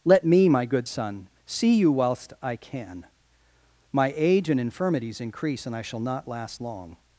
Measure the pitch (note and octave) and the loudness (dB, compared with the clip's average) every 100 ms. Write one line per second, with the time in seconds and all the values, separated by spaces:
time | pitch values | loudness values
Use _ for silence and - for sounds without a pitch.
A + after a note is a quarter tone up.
0 | E3 F#3 E3 F3+ F#3+ C3 A#2+ C3 A#2 - | 6 6 6 6 6 4 2 -2 -2 -8
1 | G#2+ G2+ F#2+ _ - - A#3 A3+ F3 C3+ | -8 -8 -16 _ -12 0 2 4 4 4
2 | B2 B2 - - C3+ A#2 - C3+ G2 F2+ | 0 -2 -8 -10 -8 -8 -10 -12 -12 -16
3 | E2 _ _ _ _ _ _ _ _ C#3 | -18 _ _ _ _ _ _ _ _ 0
4 | C3+ D3 D#3+ F#3+ D#3+ C3+ A#2+ - F#3 D3 | 0 2 4 4 4 0 0 -2 -2 -2
5 | A#2 G#2 A#2 - D#3 C3+ C3 A2+ G#2+ A#2 | -4 -8 -10 -6 -6 -6 -8 -8 -8 -6
6 | B2 C3 - A#2 A2+ - A#2+ G#2 F2 E2+ | -6 -6 -8 -10 -10 -10 -12 -12 -14 -20
7 | _ | _